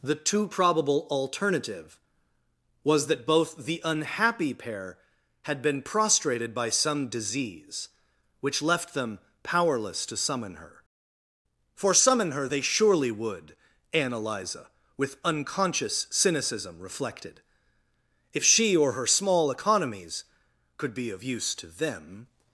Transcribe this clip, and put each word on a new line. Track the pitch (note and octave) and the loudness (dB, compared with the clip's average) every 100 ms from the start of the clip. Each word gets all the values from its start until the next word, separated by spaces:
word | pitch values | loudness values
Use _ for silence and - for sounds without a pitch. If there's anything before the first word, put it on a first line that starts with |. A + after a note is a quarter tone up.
The | C3 | -2
too | D3+ - G#3 G#3 | 0 2 0 0
probable | - F3+ D#3+ C#3+ C#3+ - | 2 4 4 2 0 2
alternative | C#3 C3+ - G3+ E3 A#2+ F#2 D#2 - _ _ _ _ _ _ _ _ | -2 -2 -2 0 0 -4 -12 -14 -20 _ _ _ _ _ _ _ _
was | C#3+ D3+ | 2 2
that | C3+ C#3+ A#2 | 2 -2 4
both | D#3+ D#3+ - | 4 2 -4
the | B2 E3+ | -6 -4
unhappy | E3 D#3 D3+ - A3+ A#3 D3+ | -2 -2 -4 2 2 2 -4
pair | A#2+ A#2+ G2+ F#2 - _ _ _ _ | -4 -8 -8 -10 -14 _ _ _ _
had | - C#3+ | -6 -2
been | C#3+ C#3 | 0 -2
prostrated | - G#3+ G#3+ - D3+ A#2+ A#2 | -2 0 2 2 2 -2 -4
by | A#2 A#2 | -4 -2
some | - D#3 D3 C3 | 0 0 -2 -4
disease | A#2 G2+ B2+ A#2+ E2 - - - _ _ _ _ _ | -6 -4 -4 -6 -8 -14 -12 -12 _ _ _ _ _
which | C#3 - | -4 -2
left | D3+ E3+ - | 0 0 -2
them | C#3+ A#2+ G2+ _ _ | -6 -6 -8 _ _
powerless | - F3 E3+ B2+ G#2 E2 - | -2 2 2 0 -4 -6 -8
to | A2+ | -4
summon | - C3 G#2 | -4 -4 -8
her | E2 E2 - _ _ _ _ _ _ _ _ _ | -14 -18 -20 _ _ _ _ _ _ _ _ _
for | - G3 | -2 4
summon | F3 C4 B3+ F3+ | 6 6 4 0
her | C#3 C3+ | -2 -2
they | C#3+ | -2
surely | - - G#3+ F3+ B2+ | -2 4 4 4 2
would, | G#2+ A2+ F2+ D#2 - _ _ _ | -2 -6 -6 -14 -20 _ _ _
Ann | D#3+ C3 | -2 0
Eliza | A#2 A2 G#2 F#2 - - _ _ - | -2 -4 -6 -8 -12 -16 _ _ -4
with | C3+ - | -4 -2
unconscious | F3 D#3 C3+ - F#3+ - A2 - - | -2 -2 -2 0 0 0 -2 -4 -4
cynicism | - G3 D#3 - A2 F#2 E2 | 2 2 2 -2 -6 -8 -12
reflected, | F#2 - B2+ - - - _ _ _ _ _ _ _ _ _ | -14 -6 -8 -8 -16 -18 _ _ _ _ _ _ _ _ _
if | D3 | 0
she | - - A3 F3 | 4 6 6 6
or | C#3+ | 4
her | B2 A#2 | 2 2
small | - G3 F3+ D3+ | 2 4 4 4
economies | B2+ G3+ G#3+ C#3+ G2+ E2+ - - _ _ _ _ - | 2 4 4 4 -6 -10 -12 -12 _ _ _ _ -8
could | C#3+ | -6
be | A2 A#2+ | -4 -6
of | F#2+ | -6
use | B2+ A2+ - | -6 -4 -4
to | - E2+ | -6 -12
them! | E2 D#3 F#2+ D2+ G2 B2 _ _ | -4 -4 -4 -12 -18 -20 _ _